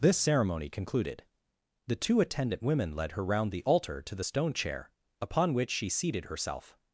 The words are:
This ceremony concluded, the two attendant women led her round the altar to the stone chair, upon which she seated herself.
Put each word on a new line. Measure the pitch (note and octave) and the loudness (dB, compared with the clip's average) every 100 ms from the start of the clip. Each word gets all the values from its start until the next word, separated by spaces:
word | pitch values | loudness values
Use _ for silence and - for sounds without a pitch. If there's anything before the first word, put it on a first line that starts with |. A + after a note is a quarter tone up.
This | D#3 F#3+ | 6 4
ceremony | - D3 G2+ D#2+ D2 | 4 4 4 0 -4
concluded, | - F#2+ C3 D#2+ C2 _ _ _ _ _ _ | -6 -2 -2 -2 -6 _ _ _ _ _ _
the | - | -4
two | A#2 - A#3 | -2 2 4
attendant | F3 - B2+ F2 | 4 0 -2 0
women | B2 D#3 F2 D2+ | 0 2 0 -2
led | D#2+ | -4
her | - F#2+ | -2 0
round | G#2 G#2+ | 2 0
the | F2+ | -2
altar | - E3+ - C#2+ | 2 2 2 -8
to | - | -8
the | F#2+ | -6
stone | F#2 C3+ D#3+ | -2 0 0
chair, | - E2 C2+ - _ _ _ | -2 -4 -6 -10 _ _ _
upon | G#2+ - F3 | -4 0 2
which | B2 B2 | 2 0
she | - G2 | -2 -4
seated | - F3 G#2 | -2 -2 -2
herself. | D2 D#2 - C2+ - _ _ | -6 -8 -6 -6 -10 _ _